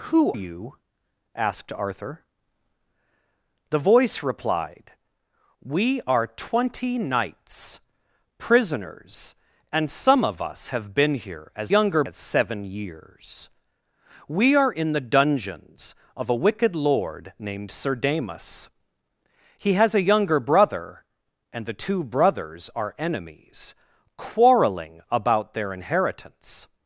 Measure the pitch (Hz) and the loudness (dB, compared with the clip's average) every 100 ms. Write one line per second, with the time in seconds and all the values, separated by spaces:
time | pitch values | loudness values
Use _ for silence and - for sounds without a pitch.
0 | - 320 294 107 92 85 117 - _ _ | 2 2 2 0 -8 -10 -12 -16 _ _
1 | _ _ _ - 107 - - - 101 98 | _ _ _ -2 -2 -2 -12 -6 -6 -6
2 | 107 160 _ _ _ _ _ _ _ _ | -10 -12 _ _ _ _ _ _ _ _
3 | _ _ _ _ _ _ _ 151 151 233 | _ _ _ _ _ _ _ 0 6 6
4 | 262 - 143 120 113 87 78 - - _ | 4 -2 -6 -4 -2 0 -2 -12 -20 _
5 | _ _ _ _ _ _ 127 156 240 262 | _ _ _ _ _ _ -6 -2 0 -2
6 | - 127 113 - - 226 247 - 254 247 | 0 0 0 -8 -2 0 0 -4 -4 -4
7 | 160 127 95 _ - - - - _ _ | -2 -2 -2 _ -18 -16 -14 -16 _ _
8 | _ _ _ _ - 240 202 131 87 - | _ _ _ _ 4 4 4 -4 -6 -14
9 | 90 - - - _ _ _ 156 156 - | -14 -12 -12 -14 _ _ _ -2 -2 2
10 | 262 269 135 87 80 76 - 123 104 98 | 4 4 2 -2 -6 -6 -6 -6 -2 2
11 | 147 139 104 80 78 - 107 208 208 160 | 2 2 -6 -12 -12 -10 0 2 4 0
12 | 127 - - 143 104 107 101 101 98 80 | -2 -6 -2 0 0 -4 -6 -6 -8 -10
13 | - - - - - _ _ _ _ _ | -18 -20 -16 -14 -16 _ _ _ _ _
14 | _ - - 160 247 285 269 160 160 151 | _ -20 -6 2 4 4 2 0 -2 -2
15 | 123 139 143 143 98 82 - - - - | 4 4 6 2 -2 -10 -16 -14 -14 -14
16 | _ - 117 120 180 214 233 170 147 131 | _ -8 -2 2 2 2 0 2 2 2
17 | 87 80 87 - 104 101 101 - 139 127 | 0 -8 -16 -10 -8 -6 -8 -6 -4 0
18 | 139 156 107 85 - - - _ _ _ | 0 -2 -4 -8 -10 -12 -14 _ _ _
19 | _ _ _ _ _ _ 202 185 220 208 | _ _ _ _ _ _ 0 4 4 4
20 | 180 214 190 151 117 165 208 92 87 90 | 4 2 4 0 4 4 4 2 -10 -16
21 | _ _ _ _ _ 120 113 104 - 196 | _ _ _ _ _ -10 -8 -8 -4 -4
22 | 131 127 180 127 78 82 - 120 104 - | -2 4 4 2 -10 -10 -10 -6 -6 -4
23 | 165 131 82 80 _ - - - _ _ | -6 -6 -8 -16 _ -14 -14 -16 _ _
24 | _ - - - 247 247 123 90 80 82 | _ -16 -8 4 6 8 4 0 -10 -16
25 | _ 117 107 110 104 113 101 92 90 170 | _ -2 2 2 0 -6 -4 -6 -2 0
26 | 160 - 73 _ - - - _ | 0 -4 -18 _ -12 -12 -14 _